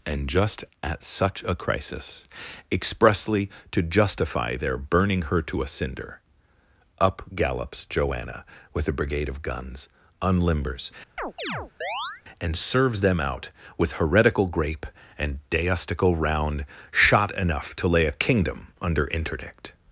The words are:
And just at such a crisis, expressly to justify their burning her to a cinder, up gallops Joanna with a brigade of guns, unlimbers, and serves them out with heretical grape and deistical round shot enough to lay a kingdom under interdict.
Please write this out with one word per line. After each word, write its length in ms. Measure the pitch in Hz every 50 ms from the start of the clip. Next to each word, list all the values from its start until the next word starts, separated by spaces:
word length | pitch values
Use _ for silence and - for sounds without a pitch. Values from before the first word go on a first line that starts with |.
| _
And 220 | - 73 69 69
just 360 | 67 78 92 101 107 - - - _ _ _
at 220 | - 73 - - -
such 400 | - - - 95 95 - - -
a 120 | - 90
crisis, 720 | - - - 50 - - - - 67 - - - - - _ - - - - - - - _
expressly 800 | - 92 - - - - 110 110 107 - - - 110 101 101 98 - - - -
to 140 | - 101 87
justify 720 | 82 82 101 107 95 - - 80 76 - 69 58 57 62
their 220 | 65 76 67 64
burning 460 | 64 67 - 82 87 98 101 95 92 82
her 200 | - 92 85 76
to 180 | - - 67
a 60 | 67
cinder, 540 | - - - 80 65 64 - - - - - _ _ _ _ _ _ _ _ _ _ _ _ _ _ _ _
up 220 | - 95 - - - - 95
gallops 500 | - 80 67 64 60 57 - - - -
Joanna 580 | _ - 80 73 69 65 60 57 58 - - - - - - - _ _
with 140 | - 76
a 60 | 78 69
brigade 360 | 67 76 71 73 73 76 -
of 140 | 67 71 76
guns, 460 | - 64 64 64 65 64 65 - _ _ _ _ _ _ _
unlimbers, 720 | 90 92 92 90 87 85 82 76 67 71 64 - - - - - - _ _ - 453 285 - - 554 320 190 - - - _ _ 659 784 - - - - - - _ - - _
and 160 | - 85 78
serves 420 | - - - - 127 135 131 113 101
them 220 | 101 95 90 82
out 300 | 71 69 64 64 - - _ - - - -
with 160 | - 85 80 -
heretical 540 | - 85 76 78 104 113 117 - - 101
grape 380 | 90 82 85 78 76 78 - - - _ - - - -
and 220 | - 76 71 69 71 - _
deistical 640 | - 80 85 90 92 - - - 95 - 95 92 85
round 480 | 80 78 76 78 78 76 76 76 71 71 - - - - -
shot 420 | - - - - 123 104 104 101 -
enough 360 | - 95 85 76 71 - - -
to 100 | - -
lay 180 | 90 85 85 80
a 80 | 73 -
kingdom 600 | - - - 131 110 82 - 57 - - - _ _
under 260 | - 87 80 78 69
interdict. 680 | - - 80 80 - 73 67 - - - _ - - - _ _ -